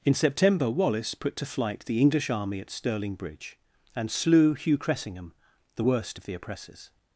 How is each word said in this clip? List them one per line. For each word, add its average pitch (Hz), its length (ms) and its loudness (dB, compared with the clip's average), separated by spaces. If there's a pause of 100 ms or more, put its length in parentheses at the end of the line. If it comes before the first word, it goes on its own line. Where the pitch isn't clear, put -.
In 139 120 4
September 165 520 2
Wallace 120 460 -2
put - 220 -6
to - 100 -6
flight 110 400 -6
the 113 140 0
English 143 320 4
army 101 280 -4
at - 120 -14
Stirling 104 420 -4
Bridge, 80 460 -12 (360)
and 113 140 -4
slew 160 460 4
Hugh 147 240 0
Cressingham, 90 540 -6 (420)
the 113 80 -2
worst 117 380 0
of 95 80 -16
the 98 100 -6
oppressors. - 560 -14 (240)